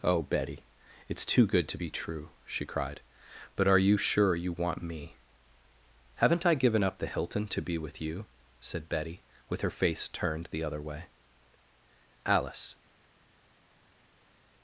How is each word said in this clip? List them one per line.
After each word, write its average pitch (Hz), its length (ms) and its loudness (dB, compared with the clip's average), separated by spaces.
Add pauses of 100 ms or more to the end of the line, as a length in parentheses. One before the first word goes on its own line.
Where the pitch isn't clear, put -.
"Oh 90 200 2
Betty, 71 420 -4 (420)
it's - 180 0
too 123 200 6
good 90 240 0
to - 80 -6
be 85 140 -6
true," 78 400 -8 (160)
she - 200 -6
cried, 71 360 -6 (560)
"but 95 100 4
are 95 120 8
you 98 180 6
sure 98 400 2
you 87 160 -4
want 85 280 -2
me?" 80 380 -8 (1000)
"Haven't 123 300 2
I 170 80 6
given 113 300 4
up 95 140 0
the 82 100 -4
Hilton 104 400 -2
to - 140 -2
be 85 160 -2
with 78 220 -8
you?" 80 260 -6 (340)
said - 280 -4
Betty, 80 360 -4 (240)
with - 140 -2
her 90 100 0
face 85 340 0
turned 82 460 -4
the 80 100 -4
other 76 200 -4
way. 78 240 -8 (1160)
Alice - 520 0 (1900)